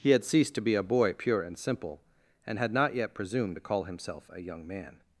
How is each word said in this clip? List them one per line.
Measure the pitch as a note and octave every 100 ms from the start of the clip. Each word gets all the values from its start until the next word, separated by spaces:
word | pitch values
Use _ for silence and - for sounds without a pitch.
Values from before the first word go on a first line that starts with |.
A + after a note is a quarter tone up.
He | C#3+
had | B2+
ceased | - D#3 C#3
to | -
be | A2
a | G#2
boy | F#2+ B2 A#2
pure | - B2+ G#2+
and | E2+
simple, | E2+ - B2 E2+ D2 _ _ _ _ -
and |
had | A2 A#2
not | A#2+ C#3+
yet | A#2+ G#2+
presumed | - F#2+ B2 G#2
to | D#2+
call | - G2+
himself | F2 F2 - D#2 -
a | F2+
young | F2+ E2 E2
man. | G2 D2 C2+ _ _